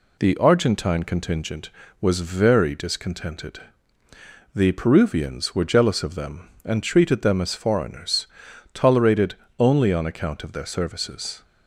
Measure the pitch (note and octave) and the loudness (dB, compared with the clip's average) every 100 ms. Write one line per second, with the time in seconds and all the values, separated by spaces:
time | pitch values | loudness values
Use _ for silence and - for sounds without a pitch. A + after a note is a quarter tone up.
0 | _ _ G2 F2 C3+ F3 C3 G#2 G2 E2+ | _ _ 0 4 4 4 2 0 -2 -2
1 | E2+ F2 - E2 D#2 D#2 - - - _ | -2 -6 -4 -6 -6 -12 -14 -20 -20 _
2 | F#2 F2+ E2+ F#2 A2 B2 D#2 C#2+ F2 - | -2 0 -4 2 4 4 2 -2 -8 -8
3 | F#2+ E2+ F2 D#2+ - - - _ _ _ | -8 -8 -10 -10 -14 -16 -20 _ _ _
4 | _ - - - _ G#2 F#2+ F2+ A#2+ D3+ | _ -20 -20 -20 _ 0 0 2 4 4
5 | A#3+ E2 C#2+ B1+ - G2 E2+ A#2 A2+ - | 4 0 -4 -8 -6 -4 2 4 2 0
6 | D#2 F2+ D2 D2+ - _ - A2 - F3 | -6 -8 -10 -12 -18 _ -6 -4 2 2
7 | E3+ A#2 G#2+ F#2+ F2 - A2+ G2+ C2+ B1 | 2 2 2 0 -2 -4 -2 -2 -4 -12
8 | - - - - - - _ - C3 B2+ | -4 -4 -4 -20 -20 -20 _ 0 2 4
9 | A2+ G#2 F#2+ - _ - B2 C#3+ A2+ E2+ | 4 4 0 -2 _ 2 4 4 2 0
10 | D#2+ - E2 D2+ D#2+ D#2 C#2 - E2+ - | -2 -6 -8 -8 -10 -12 -8 -4 -6 -6
11 | - - - - _ _ | -12 -10 -12 -12 _ _